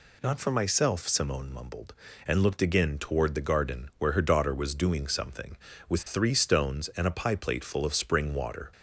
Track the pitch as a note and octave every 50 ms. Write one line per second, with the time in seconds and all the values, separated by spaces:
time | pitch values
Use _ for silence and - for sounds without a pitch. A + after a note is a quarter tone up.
0 | _ - - - - B2+ C#3+ - - C#3+ C3 A#2+ G2+ F#2+ - - D#3 C3+ G2 F2
1 | - - - - D#2 C#2+ C2+ C2 C2+ C2+ C2 B1 B1 B1 A#1 A1+ A1+ - - _
2 | - - - - - - D#2+ F#2+ G2 G2+ F#2+ - F#2+ F2 F2+ F#2+ F2 D2+ C#2+ C#2
3 | - - D#2+ D#2+ D#2 D2+ C#2+ D2 C2+ C#2 D#2 D#2 C#2+ B1+ B1+ B1 C2 - _ _
4 | D2+ D2+ C#2+ F#2+ D#2+ D#2 E2 D2+ D2 C#2+ C2+ C2+ D2 C#2+ D2 D2 F2+ F2+ E2+ D2
5 | C#2 C#2 - - - C2+ - - - - E2+ - - - - - - - F2 E2+
6 | - - - G2 A2 A#2 C3+ - - - F#2 D#2 C#2+ C2+ C2+ D2 D2+ - - -
7 | F2 F#2 F2 - - A#2+ A2 - - C#2 A#1+ B1+ - - - C#2+ D2 D2+ - -
8 | - - E2 D#2 D2 D2+ C#2+ C#2 C2 A1+ - - - - - -